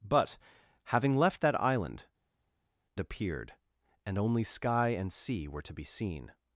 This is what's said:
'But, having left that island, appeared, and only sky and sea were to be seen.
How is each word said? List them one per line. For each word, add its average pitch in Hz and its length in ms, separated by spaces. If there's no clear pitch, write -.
'But, 107 340
having 135 300
left 160 260
that 147 180
island, 107 460
appeared, 82 540
and 98 140
only 113 240
sky 120 460
and 95 240
sea 90 340
were 73 160
to - 120
be 73 100
seen. 78 480